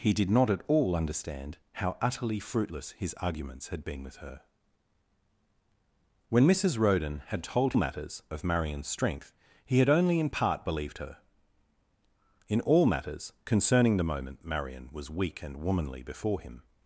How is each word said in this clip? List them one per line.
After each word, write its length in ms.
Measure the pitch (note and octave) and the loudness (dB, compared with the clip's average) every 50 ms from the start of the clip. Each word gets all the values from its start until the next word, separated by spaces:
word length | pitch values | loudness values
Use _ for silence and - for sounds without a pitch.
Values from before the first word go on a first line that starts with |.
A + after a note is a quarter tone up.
He 120 | - A2 G2 | 4 2 4
did 180 | G2+ G2+ F2+ | 4 2 4
not 180 | G#2+ B2 C3 A2 | 4 4 4 4
at 140 | G2+ F2+ - | 2 -2 0
all 280 | - D3+ D#3+ C3 F#2 F2 | 0 2 2 2 2 0
understand 640 | E2 E2 D2+ D2+ - - E2 D2 C#2 C#2 C#2+ - _ _ _ _ | 0 0 -2 -4 -6 -8 -8 -8 -8 -10 -10 -12 _ _ _ _
how 220 | - G2+ F#2 - - | -4 -4 -4 -2 -2
utterly 380 | A#2 B2 - - B2 A2+ A2 G2+ | -2 -2 -2 -4 -4 -4 -4 -6
fruitless 540 | F#2+ - - A#2 G#2+ - E2 D2 - - - | -6 -2 -2 -2 -2 -2 -6 -10 -10 -12 -10
his 200 | _ G2 E2+ - - | _ -8 -8 -6 -4
arguments 460 | - F2+ D#2+ D2+ C#2+ C2 C2 C2+ - | -4 -4 -2 -4 -8 -8 -10 -12 -10
had 180 | - F#2 D#2+ D#2 | -8 -10 -8 -6
been 160 | E2 D2 C2+ | -8 -8 -8
with 140 | C2+ C2 - | -10 -12 -14
her. 260 | - - C2+ C2 C2+ _ _ _ _ _ _ _ _ _ _ _ _ _ _ _ _ _ _ _ _ _ _ _ _ _ _ _ _ _ _ _ _ _ _ _ _ _ _ | -14 -14 -14 -14 -16 _ _ _ _ _ _ _ _ _ _ _ _ _ _ _ _ _ _ _ _ _ _ _ _ _ _ _ _ _ _ _ _ _ _ _ _ _ _
When 180 | A2+ A#2+ B2+ | 4 6 6
Missus 280 | E3+ F#3+ - - F#3 C#3+ | 6 6 4 2 0 2
Roden 460 | A2 A2 G#2 G2 F2 D#2 D2+ D2 C#2+ - | 4 4 4 4 4 2 -2 -4 -6 -6
had 160 | - - F2 D#2+ | -6 -6 -6 -6
told 320 | - - B2+ C3 C3 - | -2 0 0 0 4 2
matters 480 | A#2+ E2 C2 - D#2 D2 - - - _ _ | 2 2 2 -4 -8 -10 -10 -12 -16 _ _
of 140 | - D2+ - | -10 -4 -2
Marion's 440 | F2+ E2+ E2+ D#2+ D2+ D2 C#2+ C#2+ | 0 0 0 0 -2 -4 -6 -8
strength 460 | - - - C3 - D#2 - - - _ _ _ _ _ _ _ | -8 -4 -2 -2 -2 -2 -4 -10 -18 _ _ _ _ _ _ _
he 140 | - C3 B2+ | 0 2 4
had 100 | C3 B2+ | 4 6
only 300 | D3 E3 F3+ F3+ F3 E3 | 4 4 4 2 2 2
in 100 | D#3 C#3+ | 0 -2
part 340 | - - C3 G2 D#2 - - | 0 0 0 0 0 0 -2
believed 360 | F2+ D#2+ D2+ D2+ C#2+ - - | -4 -2 -2 -4 -6 -8 -10
her. 180 | D2 C#2+ - - _ _ _ _ _ _ _ _ _ _ _ _ _ _ _ _ _ _ _ _ _ _ _ _ _ | -12 -12 -12 -18 _ _ _ _ _ _ _ _ _ _ _ _ _ _ _ _ _ _ _ _ _ _ _ _ _
In 140 | _ G#2 A#2 | _ 0 0
all 240 | - - D3 F3 E3+ | 4 4 4 6 6
matters 480 | A#2+ D#2+ C2 - D2+ D2+ - - - _ _ _ | 4 2 0 -4 -6 -10 -10 -12 -16 _ _ _
concerning 520 | - A2+ G#2 - - C3 B2 A#2+ A#2 G#2+ | 0 2 2 4 4 6 6 6 6 4
the 160 | F#2 E2+ D#2+ D2+ | 2 2 0 -2
moment 320 | C#2 C2 C2+ C2 - - | -4 -6 -8 -12 -14 -8
Marion 460 | D#2 D#2 D2+ C#2 C2 C2 C2 B1+ B1+ D2 | -4 -4 -4 -4 -6 -10 -12 -14 -12 -10
was 160 | D2+ C#2+ D2 | -10 -10 -8
weak 320 | D#2 F2 G2 E2 - - | -4 -4 -4 -4 -4 -8
and 160 | D#2 C#2+ C#2 | -12 -10 -10
womanly 460 | C#2+ D#2 F2+ F#2+ F2+ D#2 C2+ C2 B1+ B1+ | -6 -2 0 0 0 0 -2 -6 -10 -12
before 360 | C#2 C#2+ - - G#2+ G2+ E2+ | -12 -12 -6 -4 -4 -4 -4
him. 220 | - C2 A#1+ A#1+ _ _ _ _ _ | -6 -12 -16 -16 _ _ _ _ _